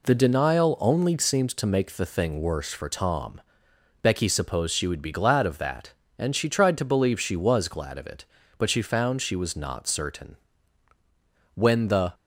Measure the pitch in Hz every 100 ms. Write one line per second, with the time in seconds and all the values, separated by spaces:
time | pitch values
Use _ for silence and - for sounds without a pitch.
0 | - 120 127 131 151 165 165 - 107 165
1 | 175 165 - 135 127 - 107 95 95 -
2 | 90 - 82 76 82 78 - - 76 -
3 | 92 78 64 - _ _ _ _ _ _
4 | 113 110 101 - 95 87 82 - 90 80
5 | 78 78 107 143 98 71 71 62 - _
6 | _ - 131 139 156 - 190 160 131 135
7 | 127 113 - 90 98 123 87 - 67 69
8 | - - - _ _ _ 110 120 104 113
9 | 123 131 - 92 87 - 71 64 - -
10 | 73 - - - _ _ _ _ _ _
11 | _ _ _ _ _ - 117 117 110 98
12 | 87 -